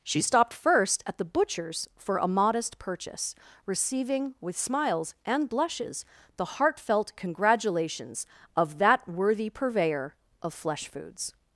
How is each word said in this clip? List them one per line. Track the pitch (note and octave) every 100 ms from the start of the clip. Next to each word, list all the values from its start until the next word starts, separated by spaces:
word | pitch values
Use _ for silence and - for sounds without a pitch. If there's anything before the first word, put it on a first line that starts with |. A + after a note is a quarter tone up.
She | - -
stopped | - A#3+ A#3
first | - D#4 D#4+ F#3+ -
at | - -
the |
butcher's | E3+ E4 G#4 - E3 D#3+ -
for | _ - F#3+
a | F3+
modest | F#3+ G#3 A3+ A3+ -
purchase, | - F3+ - - - - - -
receiving | - F#3 - C4 B3+ C4+ C4+ C4
with | F3 -
smiles | - C4+ D4 E3 D#3+ -
and | - C4+ C#4+
blushes | A#3 E4 - D3 C#3+ - - _ -
the |
heartfelt | F3+ - D4 D4+ - G#3+ G#3
congratulations | - F3+ E3+ G#3 A3+ A3 E3+ D#3+ - A#2+ A2+ - - -
of | - E3 D3+
that | G3+ B3+ -
worthy | E3+ G3+ G#3+ A3
purveyor | - C4 A3 E3 D3 C3+ _ _ _
of | E3
flesh | - D#3+ D3 -
foods. | - - - - _ _